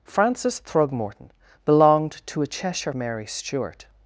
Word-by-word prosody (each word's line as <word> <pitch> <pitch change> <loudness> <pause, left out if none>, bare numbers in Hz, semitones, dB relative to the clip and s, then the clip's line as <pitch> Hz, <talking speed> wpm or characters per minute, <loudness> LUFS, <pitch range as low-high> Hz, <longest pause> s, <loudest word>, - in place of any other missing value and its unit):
Francis 245 +4 0
Throgmorton 130 -10 -2 0.4
belonged 155 0 +5
to 155 - -4
a 145 - -1
Cheshire 180 -4 -5
Mary 115 -4 -6
Stuart. 110 - -6
150 Hz, 120 wpm, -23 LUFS, 125-175 Hz, 0.4 s, belonged